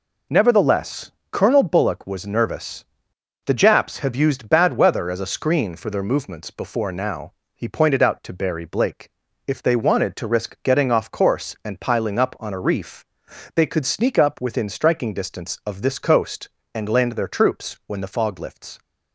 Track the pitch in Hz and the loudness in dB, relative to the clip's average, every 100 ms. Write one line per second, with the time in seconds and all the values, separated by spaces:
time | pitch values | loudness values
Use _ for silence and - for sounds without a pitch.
0 | _ _ _ 160 214 214 143 92 - - | _ _ _ 4 6 4 4 2 -2 -14
1 | - _ _ - 208 285 196 175 117 90 | -16 _ _ 2 4 4 4 2 2 0
2 | - 95 98 107 107 78 - - _ _ | -6 -6 -2 0 0 -2 -10 -16 _ _
3 | _ _ _ _ - 123 208 160 - - | _ _ _ _ -4 4 4 4 0 -6
4 | 139 123 156 131 107 160 175 120 180 110 | -4 0 0 0 2 2 4 4 2 2
5 | 87 92 95 - 151 170 101 82 113 101 | -4 -4 -6 -4 -2 0 -2 -6 -6 -4
6 | 98 139 - 82 - - 95 120 101 90 | -2 -2 -2 -12 -12 -10 -6 -4 -4 -4
7 | 104 80 78 _ _ _ 117 - 156 135 | -4 -6 -10 _ _ _ -10 0 2 4
8 | 123 - - 90 95 82 85 104 104 - | 2 0 -12 -4 -4 -4 -6 -2 -2 -2
9 | - _ _ _ - 131 127 123 127 214 | -20 _ _ _ -8 -2 0 2 2 2
10 | 104 - 110 113 - - - 135 131 117 | 0 -4 -2 -2 -2 -6 0 2 2 0
11 | 107 - 185 82 - - 107 98 - 120 | -2 0 2 2 -6 -12 -12 -8 -2 0
12 | 110 104 127 - 110 95 117 127 - - | 0 0 -2 -2 -8 -4 -2 -4 -6 -18
13 | _ _ _ - - - 156 160 131 - | _ _ _ -20 -4 0 0 -2 -4 -2
14 | 254 208 147 - 123 120 107 - 160 165 | 0 2 2 0 -4 -2 -4 0 0 2
15 | 117 95 92 - 87 - - 95 123 135 | -4 -4 -6 -8 -10 -8 -8 -4 -4 -4
16 | - 123 82 - - _ _ 110 104 117 | 2 2 2 -12 -16 _ _ -6 0 0
17 | 123 110 95 - 208 - - - - 98 | 0 -2 -6 2 0 0 -12 -16 -8 -6
18 | 95 120 110 92 76 _ - - _ _ | -4 -2 -4 -4 -10 _ -20 -20 _ _
19 | _ | _